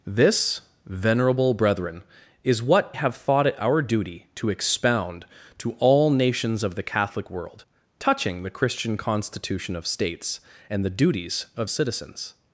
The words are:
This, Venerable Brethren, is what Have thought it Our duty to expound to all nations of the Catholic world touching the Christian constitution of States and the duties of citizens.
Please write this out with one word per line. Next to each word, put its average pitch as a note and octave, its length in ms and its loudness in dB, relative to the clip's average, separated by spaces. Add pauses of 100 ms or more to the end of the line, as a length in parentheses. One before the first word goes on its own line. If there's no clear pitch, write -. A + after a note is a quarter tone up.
This, B2+ 560 2 (260)
Venerable B2 640 2
Brethren, F#2 500 0 (400)
is A#2 200 2
what E3 340 2
Have C3+ 240 -4
thought C#3 320 2
it C#3 140 2
Our C#3 220 2
duty G#2+ 520 -2
to - 140 -2
expound F#2+ 760 -2 (320)
to A#2 200 -6
all C#3 320 6
nations A#2+ 540 2
of F#2 100 -2
the F#2+ 80 -6
Catholic - 480 -4
world - 360 -10 (340)
touching F#2+ 420 0
the F#2 80 -6
Christian A#2 460 -2
constitution F#2+ 800 -4
of E2 100 -8
States - 540 -4 (300)
and G2+ 140 0
the F#2+ 60 0
duties G2 560 0 (100)
of A2 140 -4
citizens. - 720 -6 (180)